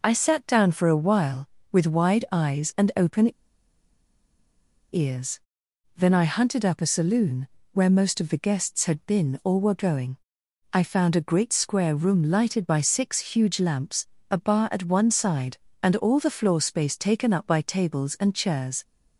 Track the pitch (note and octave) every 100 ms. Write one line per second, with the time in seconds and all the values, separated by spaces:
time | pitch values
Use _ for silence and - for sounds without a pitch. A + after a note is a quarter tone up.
0 | G#3+ A#3 - D#4 - A#3 F#3+ D#3+ E3+ D#3
1 | E3 G#3+ C#3+ C3 C#3 - _ F#3+ D#3+ D#3+
2 | F3 A3 - E3+ D3 C#3 D3+ - G3+ -
3 | F3 - A3+ - _ _ _ _ _ _
4 | _ _ _ _ _ _ _ _ _ F3
5 | C#3 B2+ C3 - _ _ _ _ _ -
6 | F3+ F3+ E3 G#3 A#3+ C4 G3+ D#3+ E3 -
7 | E3 A#3+ F#3 B2+ C3+ - _ F#3+ F#3 F#3+
8 | G3 - D#3+ D3+ G3+ G3+ - - - D#3
9 | - G#3 D3 C3+ F#3+ F#3+ G#3 G3 F#3 C#3+
10 | B2+ C3 _ _ _ _ _ F#3+ E3+ F#3+
11 | F3 E3+ D3+ E3+ A#3 - - G3+ E3+ D3
12 | F3 G3 D3+ F#3+ A#3 A3+ F3 D#3 C#3+ -
13 | C4 - - A#3 G#3+ F3+ F3+ C#3 C#3+ -
14 | - - _ F#3+ - G#3+ A3 G3+ F3 F#3
15 | A3+ - G3+ D3 B2+ - - _ F#3 F3+
16 | G#3+ C#4 D#4 - G#3 E3 - E3+ D3 -
17 | G3 A3 B3 F3 - D#3+ - F#3 F3 D3
18 | C#3 - G3+ F#3+ G3+ C#3+ C3 C3 - _
19 | _